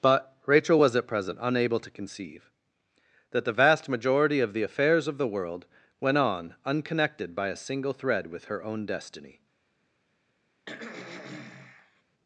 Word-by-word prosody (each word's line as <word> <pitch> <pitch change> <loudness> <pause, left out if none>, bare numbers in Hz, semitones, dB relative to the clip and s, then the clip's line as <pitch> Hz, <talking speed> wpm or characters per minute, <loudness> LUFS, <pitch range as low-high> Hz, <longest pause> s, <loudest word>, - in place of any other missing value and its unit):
But 135 0 +3
Rachel 155 +3 +6
was 140 -5 +5
at 125 - +1
present 105 -4 -4
unable 120 -1 +1
to - - -16
conceive 100 -1 -14 0.8
that - - -1
the - - -1
vast 155 0 +5
majority 135 +4 +2
of 110 -4 -1
the 110 - -2
affairs 155 +5 +2
of 155 -3 -5
the 140 - 0
world 90 -4 -7 0.3
went 135 +1 +2
on 90 -11 -1
unconnected 150 - -2
by 100 0 -2
a 95 - -6
single 135 +1 -5
thread 130 -10 -2
with 85 +1 -13
her 105 0 -7
own 110 -1 -7
destiny. - - -10
130 Hz, 140 wpm, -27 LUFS, 105-145 Hz, 0.8 s, Rachel